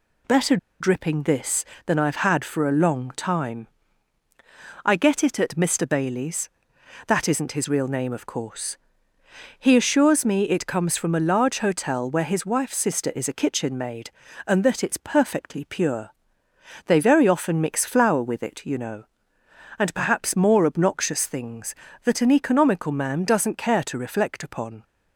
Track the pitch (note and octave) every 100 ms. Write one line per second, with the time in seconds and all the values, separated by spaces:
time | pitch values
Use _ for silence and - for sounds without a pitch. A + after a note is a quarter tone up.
0 | _ _ - C4 - G#3+ _ _ F#3 F3+
1 | E3 D3+ D3 C3+ - - - - - D#3
2 | D3 - G3 D#3+ - E3 D3 C#3+ F3 C3
3 | B2+ - - F3 C3 A#2 A2 _ _ _
4 | _ _ _ _ _ - - - - F#3+
5 | D4 C#4+ D4 - F#3 D3 F3 - D#3+ C#3+
6 | C3+ B2 C#3+ - - _ _ _ _ -
7 | - - - D3+ D3 D3 C#3 C#3+ C3 C3+
8 | B2+ A#2+ - B2+ A2+ - - - _ _
9 | _ _ _ - - _ C4 B3+ - C#4
10 | D4 D4+ A3+ G3 G3+ F#3 - F#3+ F3 -
11 | E3+ E3 D#3+ G3 B3+ - G#3 F3+ - B2+
12 | B2 D#3+ D3+ F#3+ F#3 A#3+ C4+ - - E3+
13 | D#3 - C3+ - - - D3 C3 B2 A#2
14 | - _ - - - F#3+ A#3+ - - -
15 | - D4+ C4 - - C#3 D3 - E3 A#2
16 | G#2+ _ _ _ _ _ - - - D#3+
17 | D3+ D#4 A3 F3+ - E3 D#3 - - B3
18 | A#3 C#3+ A#2+ A#2 A2 - - C3 A#2 G#2+
19 | - _ _ _ _ - - - G3+ -
20 | - - - F#3 G3 A3 D#3 E3+ F3+ -
21 | - D3+ - C3+ A#2 A#2 - - - -
22 | - A#3 B3 C#4 - C4 D4+ F#3 D#3 C#3+
23 | C3+ C#3+ F#3 A3 A3 - - A3 - B2
24 | B2 - G#3 - - - A2+ A2+ _ _
25 | _